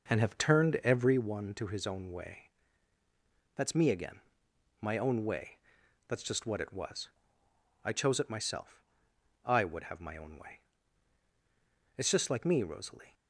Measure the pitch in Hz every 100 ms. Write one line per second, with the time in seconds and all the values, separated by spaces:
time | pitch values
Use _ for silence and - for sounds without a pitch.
0 | - 113 110 - - 156 160 147 120 127
1 | 123 131 107 104 101 104 104 104 104 95
2 | 92 87 85 90 - _ _ _ _ _
3 | _ _ _ _ _ - 135 156 156 90
4 | 85 - _ _ _ _ _ _ 107 107
5 | 131 120 107 90 - - _ _ _ _
6 | - 117 - 110 117 101 - 95 78 -
7 | - _ _ _ _ _ _ _ 104 110
8 | 139 131 - 110 - 80 - - _ _
9 | _ _ _ _ - 123 92 78 - 85
10 | 80 78 78 78 - - _ _ _ _
11 | _ _ _ _ _ _ _ _ _ -
12 | - 190 - 123 170 160 90 - - -
13 | - _